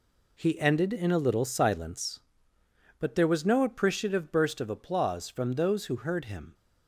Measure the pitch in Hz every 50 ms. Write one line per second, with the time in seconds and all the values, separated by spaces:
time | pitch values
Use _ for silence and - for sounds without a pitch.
0 | _ _ _ _ _ _ _ _ - 165 156 - 151 147 151 151 180 190 233 185
1 | 175 175 175 165 147 127 110 110 131 - - - 143 110 98 82 82 80 - -
2 | - - - - _ _ _ _ _ _ _ _ _ _ _ _ _ _ _ _
3 | - 156 - 180 170 156 170 156 147 196 233 262 269 247 254 - - 190 185 -
4 | - 202 190 190 160 - - 160 156 151 - - 127 107 104 - - - 180 185
5 | 147 101 90 87 - - - - 127 123 127 135 165 185 208 202 - - 135 104
6 | 107 151 175 175 139 107 101 82 73 78 - _ _ _ _ _ _